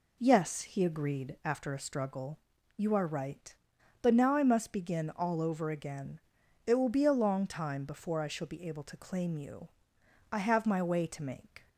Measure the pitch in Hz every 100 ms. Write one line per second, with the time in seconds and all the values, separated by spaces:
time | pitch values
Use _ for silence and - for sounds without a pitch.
0 | _ _ 247 233 156 - - - 180 156
1 | 147 139 131 - - 147 147 139 - 147
2 | 135 139 131 156 _ _ _ - 208 208
3 | 170 151 135 143 - - _ _ _ _
4 | 240 233 254 294 269 226 - 208 175 165
5 | 156 - 175 165 160 156 156 151 143 139
6 | 139 156 _ _ _ _ - 247 254 277
7 | 294 269 214 190 190 - 151 139 139 147
8 | - 160 151 - - 160 175 151 143 -
9 | - 185 175 156 139 104 170 _ _ _
10 | _ _ _ 214 196 220 214 190 175 175
11 | 165 - 139 123 - - _